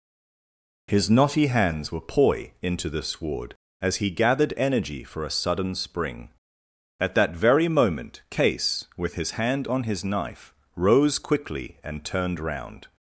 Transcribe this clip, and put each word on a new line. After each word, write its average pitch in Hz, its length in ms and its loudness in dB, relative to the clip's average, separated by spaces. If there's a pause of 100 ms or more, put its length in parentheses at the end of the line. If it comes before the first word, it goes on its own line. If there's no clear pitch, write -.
(880)
His 98 180 2
knotty 143 380 4
hands 90 460 0
were 80 100 -6
poi 82 480 2 (140)
into 87 260 -2
the 73 140 -4
sward 69 500 -8 (260)
as 92 180 -2
he 101 120 0
gathered 123 480 2
energy 87 460 -2
for 78 200 -8
a 71 60 -6
sudden 92 460 -2
spring. 62 540 -6 (720)
At 95 140 -2
that 95 220 2
very 131 320 4
moment 95 540 0 (100)
Case, - 540 0 (120)
with 87 160 -2
his 82 240 -4
hand 127 300 -2
on 127 180 -2
his 107 220 -4
knife, 95 500 -6 (220)
rose 127 420 6
quickly 71 640 -4
and 76 220 -8
turned 90 340 -2
round. 65 480 -8 (180)